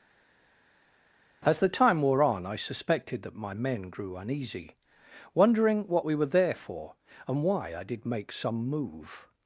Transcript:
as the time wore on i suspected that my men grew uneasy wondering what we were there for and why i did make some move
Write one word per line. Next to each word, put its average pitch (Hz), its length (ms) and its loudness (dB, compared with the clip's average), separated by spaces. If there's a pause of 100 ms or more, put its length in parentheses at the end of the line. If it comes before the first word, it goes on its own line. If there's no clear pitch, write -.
(1500)
as 156 140 4
the 190 80 4
time 190 340 4
wore 139 220 6
on 98 220 2
i 104 100 -4
suspected - 680 -2
that 90 120 -12
my 101 180 -8
men 107 360 -4
grew 92 260 -8
uneasy 107 640 -8 (560)
wondering 214 540 4
what 170 180 0
we 156 100 0
were 147 120 2
there 170 280 2
for 78 400 -10 (320)
and 143 160 0
why 151 320 -2
i 87 80 -8
did 107 240 -8
make 117 260 -4
some 113 360 -4
move 87 600 -8 (180)